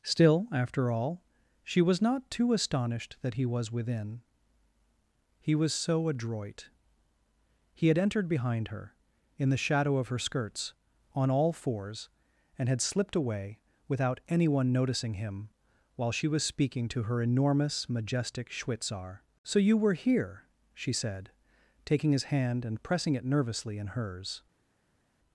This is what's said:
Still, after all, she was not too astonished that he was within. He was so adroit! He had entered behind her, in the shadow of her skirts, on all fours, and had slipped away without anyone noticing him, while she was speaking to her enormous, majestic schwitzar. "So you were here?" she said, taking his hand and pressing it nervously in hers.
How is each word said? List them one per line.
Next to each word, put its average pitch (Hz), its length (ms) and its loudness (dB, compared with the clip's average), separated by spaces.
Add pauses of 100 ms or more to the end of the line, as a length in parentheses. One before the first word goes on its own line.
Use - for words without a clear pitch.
Still, 165 480 4
after 127 380 0
all, 120 320 -2 (420)
she - 180 2
was 180 200 4
not 254 280 0
too 240 240 2
astonished 120 680 -2
that 123 140 -4
he 127 100 0
was 120 260 -2
within. 113 500 -6 (1160)
He 151 160 0
was 151 180 2
so 165 360 0
adroit! 113 600 -6 (1040)
He - 140 0
had 156 100 4
entered 202 300 0
behind 120 420 -2
her, 98 260 -12 (420)
in 135 120 2
the 135 80 2
shadow 143 400 2
of 127 120 -2
her 123 100 -2
skirts, - 540 -6 (400)
on 131 160 2
all 151 240 2
fours, 107 560 -6 (480)
and 123 100 0
had 127 140 0
slipped - 340 -2
away 107 440 -2 (280)
without 127 400 0
anyone 143 440 4
noticing 127 420 0
him, 101 360 -8 (460)
while 117 160 -2
she - 160 -2
was 151 160 0
speaking 120 460 -2
to 120 140 -2
her 120 180 0
enormous, 143 680 2
majestic 120 600 -4
schwitzar. 95 720 -8 (220)
"So - 160 2
you 208 180 6
were 208 160 4
here?" 147 520 0 (280)
she - 180 -4
said, 95 380 -4 (540)
taking 151 280 4
his 135 120 2
hand 123 400 0
and 110 180 -6
pressing 165 340 0
it 117 80 -6
nervously 120 540 0
in 104 100 -6
hers. 98 540 -6 (920)